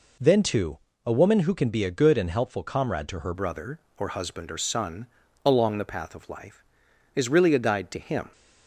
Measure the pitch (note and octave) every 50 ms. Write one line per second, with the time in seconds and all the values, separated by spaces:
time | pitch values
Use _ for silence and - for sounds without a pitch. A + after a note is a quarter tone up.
0 | _ _ _ _ B2 D3 F#3+ G#3+ F#3+ - - A2+ F2+ D#2 C#2 _ _ _ _ _
1 | _ A#2+ A#2 A#2+ F3 G3 A3 G#3+ D#3 E3 G3+ - C#3+ A#2 G#2 A2+ G2+ F#2 F2 -
2 | D3 D#3 D3+ A#2 F#2 E2+ E2 A#2 B2+ - - G2 E2+ - - C3 C#3 A#2+ F#2 D2+
3 | D#2 D#2+ G2 E2 - F2+ E2+ F#2 G2 F2 D#2+ D#2 D#2 A2+ D3 - _ _ _ _
4 | G#2 F#2 - G2+ F2+ E2+ - E2 E2+ D#2+ E2+ D#2 - - - A#2 G#2+ F2 E2 G2
5 | B2 _ _ _ _ _ _ _ _ C#3+ C3+ B2 A2+ A2 G#2 G#2 G2 - - F2
6 | D#2+ - - E2+ - - E2 - - G2+ - _ _ _ _ _ _ _ _ _
7 | _ _ _ C#3 B2+ A#2 C#3+ F3 F3+ E3+ D3 B2+ A#2 A#2 G#2 G2+ F#2+ - - F2
8 | - - D#3 B2+ - - _ _ _ _ _ _ _